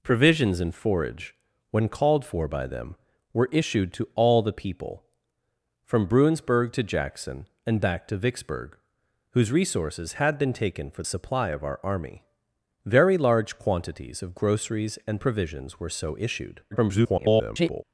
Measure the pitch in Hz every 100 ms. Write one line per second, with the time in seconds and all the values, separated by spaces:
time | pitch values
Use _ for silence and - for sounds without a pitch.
0 | - 117 151 160 113 90 85 - 113 92
1 | 64 60 - _ _ _ _ 110 110 -
2 | 147 151 139 87 76 73 65 64 62 -
3 | _ _ _ 113 127 156 160 110 92 -
4 | 110 - 117 117 107 - 101 87 - 92
5 | _ _ _ _ _ _ _ _ _ 117
6 | 95 123 151 160 - 120 120 - 101 82
7 | 69 - - 65 - _ - 113 98 85
8 | - 98 120 127 - 64 62 - _ _
9 | _ _ _ 123 110 151 190 101 78 -
10 | 82 - 147 143 139 123 104 - 71 -
11 | 85 92 - 131 107 73 71 69 95 98
12 | 71 - _ _ _ _ _ _ 98 123
13 | 180 190 127 113 107 - - 87 87 78
14 | 64 - 90 90 104 104 - 110 107 -
15 | - 107 139 107 82 73 67 - 85 -
16 | 80 - 113 - - - _ 107 110 92
17 | 117 95 - 110 - 107 277 - -